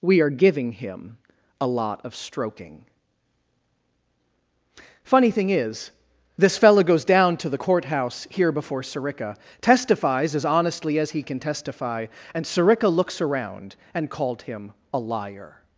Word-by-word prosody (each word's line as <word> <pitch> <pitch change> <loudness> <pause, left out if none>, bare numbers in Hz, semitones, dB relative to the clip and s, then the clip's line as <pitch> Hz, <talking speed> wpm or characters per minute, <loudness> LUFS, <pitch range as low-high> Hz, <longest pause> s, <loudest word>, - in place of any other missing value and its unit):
We 180 -1 +5
are 150 - +3
giving 140 -5 +2
him 95 +1 -13 0.4
a 135 - -1
lot 115 -5 -3
of - - -12
stroking. - - -10 2.2
Funny 260 -3 +5
thing 200 -2 -1
is 110 - -2 0.5
this 195 +1 +4
fellow 210 -3 +8
goes 170 -3 +2
down 185 -2 +5
to - - -6
the 140 - -3
Courthouse 145 -7 -2
here 180 -4 +1
before 145 -3 -6
Sirica, 135 -5 -7 0.3
testifies 190 - +3
as 150 - -2
honestly 165 0 0
as 155 -1 -2
he 155 -2 -5
can 130 0 -7
testify, 135 -6 -6 0.3
and 165 -1 -5
Sirica 205 +2 +3
looks 180 +1 -1
around 135 - -5 0.2
and 160 -4 -4
called 130 -5 -5
him 105 -4 -12 0.2
a 135 - -1
liar. 100 -4 -9
150 Hz, 140 wpm, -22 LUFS, 125-180 Hz, 2.2 s, fellow